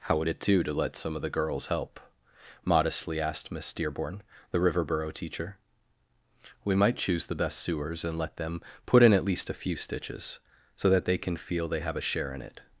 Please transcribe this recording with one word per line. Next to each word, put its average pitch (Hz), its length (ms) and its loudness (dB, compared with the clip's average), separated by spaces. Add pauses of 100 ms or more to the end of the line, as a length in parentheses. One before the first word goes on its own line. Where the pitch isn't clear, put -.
"How 82 120 2
would 80 100 0
it 80 120 -2
do 95 240 4
to 76 100 -2
let 76 220 -2
some 80 200 -2
of 78 60 -4
the 78 80 -4
girls 78 380 -2
help?" - 320 -4 (640)
modestly 80 560 2
asked 80 300 -4
Miss 80 200 -2
Dearborn, 78 520 -4 (260)
the 90 100 0
Riverboro 80 540 0
teacher. 87 460 -8 (1040)
"We 101 80 2
might 98 240 4
choose 85 300 0
the 85 80 -4
best 78 240 -2
sewers 80 440 -2
and 82 140 -2
let 80 200 -6
them 82 260 -6 (240)
put 123 160 8
in 113 100 10
at 90 120 4
least 95 260 0
a - 100 -8
few 90 140 -2
stitches, - 640 -6 (360)
so - 140 2
that 92 160 4
they 92 140 0
can 87 180 -2
feel 82 300 -4
they 80 140 -2
have 80 160 -4
a 76 40 -4
share 71 320 -2
in 67 80 -8
it." 53 200 -14 (200)